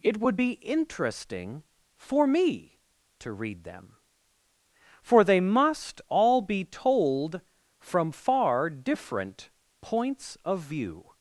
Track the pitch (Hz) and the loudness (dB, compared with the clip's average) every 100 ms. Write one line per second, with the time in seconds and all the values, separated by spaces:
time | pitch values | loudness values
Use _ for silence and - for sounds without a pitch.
0 | 214 214 247 202 247 233 - 311 311 - | 0 2 0 2 -2 -2 -4 -2 -2 -2
1 | 127 - - 92 90 139 _ _ _ _ | -4 -4 -10 -10 -8 -12 _ _ _ _
2 | - 277 285 311 359 104 78 _ _ _ | -2 2 4 4 2 0 -10 _ _ _
3 | _ _ 120 101 110 92 85 90 92 110 | _ _ -12 -8 -8 -8 -14 -16 -20 _
4 | _ _ _ _ _ _ _ _ _ - | _ _ _ _ _ _ _ _ _ -20
5 | - 240 202 190 185 233 302 311 - - | 4 6 6 4 4 2 2 0 -12 -16
6 | - 170 226 254 202 202 180 - 262 262 | -2 2 4 2 0 -4 -6 -2 0 2
7 | 151 135 156 180 _ _ _ _ - 180 | 2 0 -4 -8 _ _ _ _ -4 -2
8 | 160 - - 262 196 123 165 143 131 294 | -2 -2 0 2 2 2 0 -4 -4 -4
9 | - 107 95 - - _ _ _ - 226 | -4 -4 -4 -10 -20 _ _ _ -6 -4
10 | 254 269 - - - 190 143 151 101 82 | -2 -6 -12 -10 -4 -4 -4 -6 -6 -8
11 | - _ | -18 _